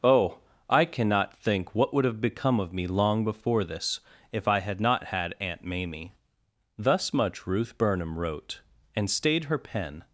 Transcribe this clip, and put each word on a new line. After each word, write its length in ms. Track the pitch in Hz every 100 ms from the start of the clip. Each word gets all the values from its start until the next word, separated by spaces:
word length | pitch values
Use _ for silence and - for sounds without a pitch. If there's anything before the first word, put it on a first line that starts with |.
Oh, 360 | 123 131 92 - _ _ -
I 160 | 135
cannot 500 | 165 - 107 104 98
think 400 | - 113 101 87
what 180 | 104 135
would 120 | 139
have 160 | 127 110
become 380 | 113 - 135 117
of 140 | 90
me 140 | 90 87
long 360 | 92 104 110
before 400 | 110 107 120 117
this, 360 | 87 82 - - _ - _
if 160 | 113 104
I 120 | 101
had 220 | 95 98
not 240 | 117 123
had 300 | - 92 87 -
Aunt 240 | 95 85
Mamie.'" 500 | 87 90 90 78 90 _ _ _ _ _ _ -
Thus 360 | 113 180 -
much 320 | 147 104 -
Ruth 340 | - 95 117 -
Burnham 400 | 107 92 82 80
wrote, 440 | 85 76 - - _ _ _
and 140 | - 101
stayed 360 | - 156 160
her 120 | 147 139
pen. 460 | - 110 80 76 -